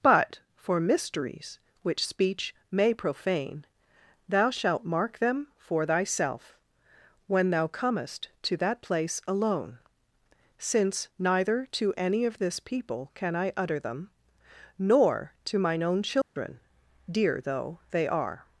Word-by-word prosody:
But, - - +7 0.2
for 180 -3 0
mysteries 245 - -1 0.2
which - - +1
speech 190 0 -1 0.2
may 200 +4 +5
profane, 145 -5 -3 0.6
thou 205 +3 +5
shalt 255 - 0
mark 185 +6 -1
them 250 +5 +1
for 160 -4 -1
thyself, 165 +5 0 0.7
when 185 -2 +4
thou 160 -2 +2
comest 250 +6 -3
to 180 - +1
that 210 +7 0
place 165 -2 -1
alone: 195 - -1 0.8
since 200 -5 +1
neither 185 +7 +2
to 210 -5 +1
any 195 +6 +2
of 230 -2 -2
this 180 -4 -1
people 230 - -6
can 175 -2 -3
I 185 +2 -1
utter 165 -5 -1
them, 145 - -8 0.7
nor 195 +8 +5
to 210 - 0
mine 165 -2 +1
own 180 +4 +1
children, 270 +6 -2 0.5
dear 205 +4 +2
though 140 +4 -5
they 170 -2 +1
are. - - -2
190 Hz, 130 wpm, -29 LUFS, 170-215 Hz, 0.8 s, But